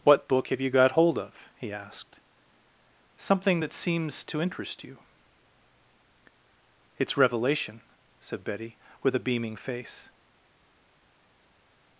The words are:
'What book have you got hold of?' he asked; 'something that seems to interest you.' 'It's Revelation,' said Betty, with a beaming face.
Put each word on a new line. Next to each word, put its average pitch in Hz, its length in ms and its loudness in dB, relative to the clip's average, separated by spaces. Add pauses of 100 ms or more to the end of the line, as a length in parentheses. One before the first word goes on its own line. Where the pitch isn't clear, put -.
'What 143 240 8
book 131 220 2
have 127 140 -2
you 135 80 -2
got 131 220 6
hold 165 260 4
of?' - 380 -12
he 104 180 -8
asked; - 460 -14 (960)
'something 185 420 2
that 156 160 -4
seems 165 520 -2
to 151 160 -4
interest - 420 -6
you.' 131 160 -16 (2000)
'It's - 200 -2
Revelation,' 123 640 0 (380)
said 98 240 -10
Betty, 113 340 -8 (240)
with 127 140 2
a 117 40 0
beaming 117 360 -2
face. - 560 -10 (1900)